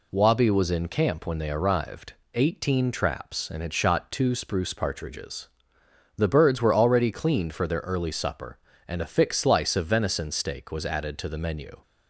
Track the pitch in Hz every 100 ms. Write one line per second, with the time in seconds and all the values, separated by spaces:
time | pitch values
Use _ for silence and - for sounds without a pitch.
0 | _ 95 107 117 117 98 90 85 85 -
1 | 156 82 - 80 76 76 95 90 - -
2 | - - _ 117 147 - - 131 127 -
3 | 87 - - - - 80 82 - 98 85
4 | - - 127 123 - 95 90 - 76 -
5 | 73 73 - - - _ _ _ _ _
6 | _ - 104 139 156 131 113 104 120 123
7 | 117 - 160 135 82 - 85 82 - 92
8 | 85 - 69 - 60 - _ _ - 87
9 | 80 - 160 - 139 92 78 95 82 113
10 | 101 - 78 - - 67 - 80 76 78
11 | 76 73 80 76 82 78 67 - _ _